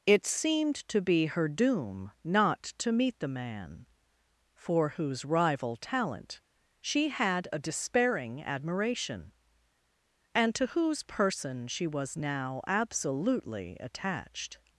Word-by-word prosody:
It 205 -1 +8
seemed 310 -2 +2
to 210 - +2
be 170 -4 +4
her 160 0 0
doom 145 - 0
not 200 +4 +4 0.2
to 235 - +1
meet 245 +1 +2
the 155 - -3
man 110 - -8 0.7
for 165 -3 +1
whose 140 -5 -4
rival 145 -6 +2
talent 255 - -4 0.4
she 305 0 +2
had 185 -8 +1
a 150 - -2
despairing 155 - +1
admiration, 175 - -3 1.0
and 230 -1 +4
to 260 - +2
whose 320 -1 0
person 145 - -1
she 145 +8 -2
was 145 -4 -4
now 135 -3 -3
absolutely 145 - -1
attached. - - -6
165 Hz, 120 wpm, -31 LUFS, -, 1.0 s, It